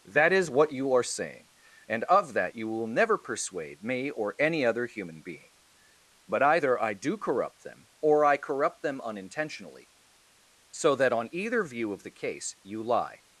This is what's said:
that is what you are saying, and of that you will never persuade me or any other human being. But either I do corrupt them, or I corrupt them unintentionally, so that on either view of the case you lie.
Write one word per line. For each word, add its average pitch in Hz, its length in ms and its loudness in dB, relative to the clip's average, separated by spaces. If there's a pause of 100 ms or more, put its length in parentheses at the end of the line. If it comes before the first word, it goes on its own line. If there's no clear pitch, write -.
that 147 280 4
is 190 160 4
what 147 220 4
you 135 220 0
are 123 100 6
saying, 76 460 -8 (380)
and 113 180 -2
of 175 280 4
that 95 220 -2
you 110 120 -6
will 113 200 -4
never 196 300 2
persuade 85 680 -8
me 127 280 -4
or 104 280 -4
any 151 260 2
other 117 200 2
human 85 360 -12
being. 80 300 -16 (760)
But 110 160 2
either 143 380 4
I 110 120 -2
do 131 240 -4
corrupt 117 460 -4
them, 120 260 -20 (120)
or 151 240 6
I 143 120 6
corrupt 147 460 -2
them 135 180 -4
unintentionally, 98 880 -10 (840)
so 147 240 2
that 127 180 2
on 113 180 -2
either 214 320 -2
view 117 280 -6
of 95 120 -8
the - 80 -12
case - 520 -8
you 107 200 -10
lie. 104 380 -2 (180)